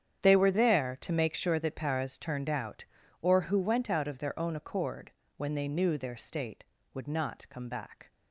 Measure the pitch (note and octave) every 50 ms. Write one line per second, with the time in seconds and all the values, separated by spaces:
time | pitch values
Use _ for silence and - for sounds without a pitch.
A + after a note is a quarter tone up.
0 | _ _ _ _ - G3 G3 F#3+ G3 G3 F3+ G3+ A#3+ A#3+ G3+ D#3 C3 B2+ B2+ -
1 | - - E3+ E3 D#3+ D#3+ - - - F3+ E3 D#3+ D#3 D#3 - - D#3 D3 C3+ C3
2 | C3 C3 - - - E3 D3+ C#3 C#3 D3+ D3+ C#3 A#2 A2 - - - _ _ _
3 | _ _ _ _ - F3+ F#3 F#3 D#3+ D#3 G3 G3+ F3+ G3+ A3+ B3 B3 - F#3+ D#3+
4 | C#3+ D3 C#3 B2+ D3+ C#3+ - - E3 E3+ D#3+ D3+ _ - - G3 D#3+ C3 B2 B2+
5 | - - _ _ _ _ _ - D3 C#3+ D3+ D3 C#3+ C#3+ C#3+ E3 F#3+ F3+ D#3 C#3+
6 | C3 B2 B2 A#2+ - - - D#3 C3 A2+ - _ - _ _ _ _ _ _ C3+
7 | A#2 C#3+ D3+ D#3+ D3+ B2 - - - - - B2+ B2 A#2+ B2 A2+ - - - _
8 | - _ _ _ _ _